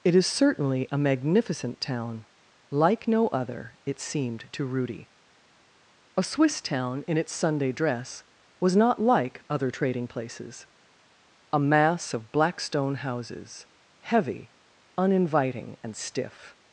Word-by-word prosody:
It 180 Hz, -1 st, +5 dB
is 185 Hz, -1 st, +8 dB
certainly 140 Hz, -, +2 dB
a 140 Hz, -, -1 dB
magnificent 145 Hz, -, +1 dB
town; 115 Hz, -4 st, -5 dB, 0.5 s
like 165 Hz, +12 st, +3 dB
no 225 Hz, 0 st, +4 dB
other, 125 Hz, -, -5 dB
it 140 Hz, 0 st, -5 dB
seemed 125 Hz, -7 st, -5 dB
to 145 Hz, -, -4 dB
Rudy. 125 Hz, -3 st, -5 dB, 1.1 s
A 185 Hz, -, +3 dB
Swiss 310 Hz, -, +3 dB
town 130 Hz, 0 st, -3 dB
in 165 Hz, -2 st, 0 dB
its 160 Hz, 0 st, -1 dB
Sunday 150 Hz, -5 st, 0 dB
dress, 130 Hz, -3 st, -3 dB, 0.4 s
was 185 Hz, +1 st, +3 dB
not 230 Hz, +3 st, +5 dB
like 215 Hz, -, +2 dB
other 140 Hz, -3 st, -1 dB
trading 125 Hz, -2 st, -2 dB
places, 120 Hz, 0 st, -11 dB, 0.9 s
a 150 Hz, -, +4 dB
mass 150 Hz, +4 st, +4 dB
of 115 Hz, -2 st, -6 dB
black 155 Hz, +4 st, +2 dB
stone 140 Hz, -2 st, -1 dB
houses, 120 Hz, -3 st, -8 dB, 0.3 s
heavy, -, -, 0 dB, 0.5 s
uninviting 160 Hz, -, +1 dB
and 110 Hz, -3 st, -10 dB
stiff. -, -, -7 dB
145 Hz, 130 wpm, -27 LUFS, 125-175 Hz, 1.1 s, is